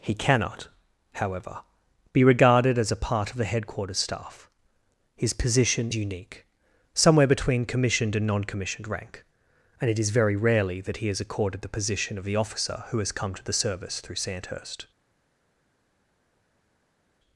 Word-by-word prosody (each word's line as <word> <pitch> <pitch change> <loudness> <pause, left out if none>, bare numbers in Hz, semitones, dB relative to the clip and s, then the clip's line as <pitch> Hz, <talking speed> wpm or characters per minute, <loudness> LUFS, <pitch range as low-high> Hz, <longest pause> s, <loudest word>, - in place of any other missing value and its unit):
He - - -4
cannot, - - +1 0.5
however, 95 -3 -6 0.5
be 130 - +5
regarded 125 -1 +7
as 110 -3 +1
a - - -3
part 105 -4 -2
of 125 - -13
the 120 - -1
headquarters 105 -3 -4
staff; - - -4 0.7
his - - 0
position 120 -1 +2
unique, 100 -5 -8 0.5
somewhere 155 -4 +7
between 135 -3 +1
commissioned 120 -3 0
and 105 0 0
non 100 -1 -1
commissioned 95 -3 -7
rank, - - -10 0.6
and - - +1
it 110 0 0
is 105 -2 +1
very 105 -3 +2
rarely 105 -5 +1
that 95 - -8
he 110 -1 -3
is 100 - -3
accorded 100 -2 -4
the 95 -2 -11
position 105 -1 -2
of 95 - -10
the 100 +1 -3
officer 110 0 -3
who 115 - -1
has 100 - -2
come 95 -3 -6
to - - -15
the - - -7
service - - -1
through - - -14
Sandhurst. 90 -2 -7
110 Hz, 150 wpm, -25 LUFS, 100-120 Hz, 0.7 s, regarded